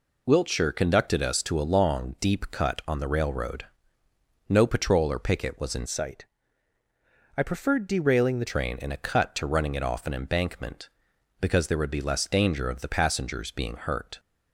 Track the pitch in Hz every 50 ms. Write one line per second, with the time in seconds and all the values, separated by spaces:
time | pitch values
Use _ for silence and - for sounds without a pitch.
0 | _ _ _ _ _ - 135 180 170 - - - 87 76 - - 95 87 85 104
1 | - - - 76 69 64 67 - - - 87 78 73 78 92 98 98 82 71 65
2 | 64 64 65 _ - 98 101 - - - - - 80 65 - - - - 78 71
3 | 71 67 73 78 78 73 65 64 58 58 - - - - _ _ _ _ _ _
4 | _ _ _ _ _ _ _ _ _ - 98 104 117 117 - - - - 98 85
5 | 80 73 67 62 - - 95 - - 65 - - 71 - - 64 58 - - -
6 | 76 67 - - - _ _ _ _ _ _ _ _ _ _ _ _ _ _ _
7 | _ _ _ _ _ _ _ - 139 - 175 - - 277 277 269 202 185 196 185
8 | 156 143 131 123 123 127 127 120 120 - - - 64 62 62 64 65 71 71 -
9 | - - - 123 90 - _ - - 69 76 80 76 73 69 69 67 64 60 -
10 | - 78 71 64 65 67 85 87 90 85 - - 60 58 - _ - _ _ _
11 | _ _ _ _ _ _ _ _ - 92 - 90 78 - 82 78 76 71 76 73
12 | 67 69 69 - - - - 98 104 98 78 69 64 62 64 67 - - - -
13 | 82 78 - - 65 60 65 58 53 - _ - 62 57 57 - - - 71 -
14 | - _ - - _ _ _ _ _ _